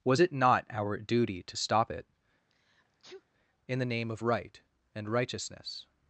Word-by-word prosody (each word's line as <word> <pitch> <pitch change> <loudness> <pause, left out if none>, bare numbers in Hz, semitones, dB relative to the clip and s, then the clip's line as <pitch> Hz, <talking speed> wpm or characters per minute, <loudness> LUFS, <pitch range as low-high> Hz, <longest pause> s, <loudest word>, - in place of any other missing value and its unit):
Was 130 +5 +5
it 175 -3 +6
not 125 -2 +5
our 105 -1 -3
duty 105 -4 0
to - - -13
stop - - +2
it, - - -10 1.6
in 130 0 -2
the 125 - 0
name 115 -1 -2
of 110 0 -9
right 115 -1 -2 0.3
and 105 0 -8
righteousness? 120 +2 -3
115 Hz, 150 wpm, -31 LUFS, 105-125 Hz, 1.6 s, it